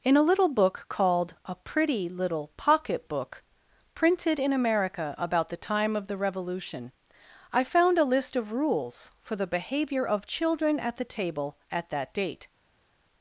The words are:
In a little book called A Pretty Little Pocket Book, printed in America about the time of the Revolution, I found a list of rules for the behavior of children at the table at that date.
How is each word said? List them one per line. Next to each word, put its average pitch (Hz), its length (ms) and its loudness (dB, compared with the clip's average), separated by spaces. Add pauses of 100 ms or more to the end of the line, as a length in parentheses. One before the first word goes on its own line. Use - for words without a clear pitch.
In 269 140 6
a 302 60 6
little 370 240 4
book 214 420 2
called 175 460 0 (100)
A 185 80 -8
Pretty 254 560 -2
Little 175 480 -4
Pocket - 500 0
Book, - 360 -6 (500)
printed 330 460 2
in 277 120 0
America 208 640 0
about 165 340 0
the - 140 -8
time 214 320 0
of 202 120 -4
the 202 100 -6
Revolution, 180 760 -6 (640)
I 254 100 2
found 349 360 4
a 277 120 4
list 262 240 0
of 214 180 -2
rules 226 580 -2 (100)
for - 140 -6
the 196 100 -2
behavior 262 640 -2
of 208 220 -2
children 320 520 0
at 233 180 -6
the 247 80 -4
table 151 520 -4 (120)
at 175 200 -4
that 139 260 -6
date. 190 320 -4 (760)